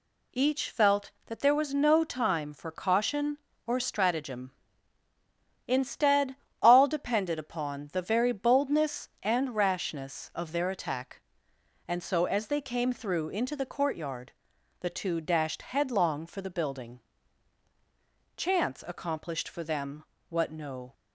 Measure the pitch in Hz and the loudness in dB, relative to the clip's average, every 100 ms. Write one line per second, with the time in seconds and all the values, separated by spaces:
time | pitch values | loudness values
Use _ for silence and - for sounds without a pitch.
0 | _ _ _ 247 285 294 - - 208 202 | _ _ _ 0 0 0 -8 2 4 4
1 | - _ - 226 277 294 294 277 294 320 | -2 _ -12 0 2 2 0 2 4 4
2 | 320 254 220 165 151 147 165 - - 190 | 2 -2 0 0 -4 -8 -10 -4 2 2
3 | 214 294 294 294 _ _ - 247 - - | 2 -2 -4 -4 _ _ -4 -2 -2 0
4 | 185 165 143 123 127 _ _ _ _ _ | 0 0 -4 -8 -10 _ _ _ _ _
5 | _ _ _ _ _ _ - 262 262 - | _ _ _ _ _ _ 0 0 0 0
6 | 285 285 269 262 _ _ 233 254 277 294 | 4 4 2 -6 _ _ 8 10 8 2
7 | - 226 180 156 156 170 147 143 147 185 | 0 -2 0 -4 -4 -4 -4 -4 -4 -4
8 | 180 226 247 220 233 254 269 302 302 - | 0 2 2 2 4 4 4 2 2 -2
9 | - _ 208 240 269 214 196 180 - 147 | -14 _ -2 0 0 2 2 0 -4 -6
10 | 135 - - - 165 165 180 190 - 131 | -8 -12 -10 -8 -4 -2 -2 -4 -4 -4
11 | 127 - _ _ _ _ _ _ - 175 | -6 -18 _ _ _ _ _ _ -6 -6
12 | - 175 170 202 220 294 294 240 254 240 | 0 0 2 0 -2 -4 -2 -2 -2 -2
13 | 214 175 156 196 247 277 262 - 285 - | -2 -2 -2 -4 -4 -4 -6 -2 -2 -2
14 | 147 127 123 _ _ _ _ _ 175 - | -6 -8 -12 _ _ _ _ _ -8 -4
15 | 196 170 156 170 160 - - 269 294 226 | -4 -2 0 0 0 -4 -4 -2 0 2
16 | 170 147 165 - 185 175 151 135 117 123 | 2 0 -6 -8 -6 -2 -2 -4 -10 -14
17 | _ _ _ _ _ _ _ _ _ _ | _ _ _ _ _ _ _ _ _ _
18 | _ _ _ - - 381 165 - - - | _ _ _ -6 0 0 0 -4 -12 -8
19 | 175 160 - 165 - - 160 151 139 151 | -4 -4 -4 -8 -6 -8 -4 -4 -4 -10
20 | - _ _ 165 160 156 147 131 127 _ | -16 _ _ -2 -2 -4 -8 -8 -12 _
21 | _ | _